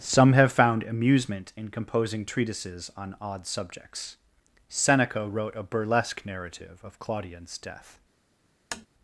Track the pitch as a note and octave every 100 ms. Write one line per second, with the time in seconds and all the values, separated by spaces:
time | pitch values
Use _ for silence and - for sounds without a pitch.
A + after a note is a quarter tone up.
0 | - - C3 C3 C3+ - A#2+ A2+ G#2+ A2+
1 | A#2+ C#3 A#2+ G2 F#2 - A2 A#2 G#2 A#2
2 | A2 A2 G2+ - A2+ G2+ F#2+ F2+ F2 -
3 | G2 F#2+ G#2 G2 F2+ - F2+ - - -
4 | - - _ _ _ _ _ - - C3+
5 | A#2+ G#2+ G#2+ G#2+ G#2+ A2 G2+ A2 G#2+ A#2
6 | A2+ - G2+ F#2 F2 - F2 F2+ G2+ _
7 | - G#2+ F#2 E2+ F2 - F#2+ - - _
8 | _ _ _ _ _ _ _ - _ _